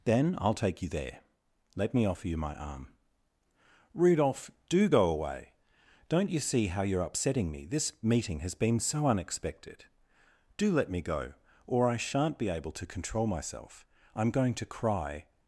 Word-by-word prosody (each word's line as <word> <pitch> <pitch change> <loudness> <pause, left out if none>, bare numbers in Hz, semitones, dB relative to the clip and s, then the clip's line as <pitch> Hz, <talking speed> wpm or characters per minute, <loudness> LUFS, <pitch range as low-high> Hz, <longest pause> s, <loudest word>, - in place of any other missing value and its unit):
"Then 135 +10 +4
I'll 105 +2 +3
take 95 -7 -2
you - - -4
there. - - -7 0.5
Let 100 +6 -2
me 120 -4 +4
offer 90 -2 -3
you 85 -2 -3
my 75 -1 -5
arm." 70 -3 -12 1.0
"Rudolph, 155 -6 +4 0.2
do 195 +5 +5
go 90 - +6
away! 80 -1 -5 0.6
Don't 185 +5 +3
you 165 -4 0
see 125 -5 +2
how 95 +2 -3
you're 95 -2 0
upsetting 125 - 0
me? 70 -1 -11
This 155 +1 -1
meeting 110 -8 +1
has 90 +2 -6
been 115 +3 +2
so 150 +6 +1
unexpected. 100 - -3 0.7
Do 205 0 +3
let 140 - +2
me 90 -1 -3
go, - - -5 0.3
or 125 -1 +3
I 120 -1 +1
sha'n't 145 +7 0
be 115 -5 -2
able 80 -2 -5
to - - -9
control 110 0 -3
myself. 90 -10 -7 0.3
I'm 110 +2 +1
going 125 -2 +2
to - - -5
cry.... 75 +1 -3
110 Hz, 170 wpm, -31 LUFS, 85-135 Hz, 1.0 s, go